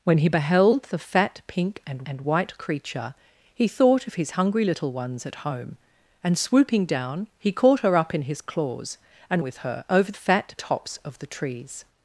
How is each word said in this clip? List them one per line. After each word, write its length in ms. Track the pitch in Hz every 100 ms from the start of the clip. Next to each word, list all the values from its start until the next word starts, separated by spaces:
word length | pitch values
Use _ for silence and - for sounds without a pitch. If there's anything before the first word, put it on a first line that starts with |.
When 140 | - 160
he 120 | 160
beheld 560 | 165 147 180 202 262
the 140 | - 165
fat 440 | - 190 202 - -
pink 340 | - 180 -
and 180 | - 131
and 180 | 135 135
white 360 | 135 160 - -
creature 560 | - 143 - 135 117 - _ _ _
he 140 | - 226
thought 400 | - 262 262 -
of 80 |
his 160 | - 151
hungry 340 | - 190 220
little 260 | 202 160 147
ones 340 | 127 123 123
at 100 | 139
home, 420 | - 147 127 120 - _ _ _ _
and 140 | 180 175
swooping 500 | - 254 277 220 175
down 400 | 143 127 151 214 _
he 140 | 208
caught 300 | 185 254 269
her 140 | 202
up 200 | 175 160
in 80 | 160
his 180 | 135 151
claws 560 | - - 143 120 - - _ _ -
and 120 | 180
with 160 | 135 -
her 260 | 131 120 -
over 220 | 185 196
fat 440 | 202 - 185 -
tops 440 | - - 139 - -
of 200 | 151 -
the 60 | 139
trees. 600 | - 143 120 135 - - _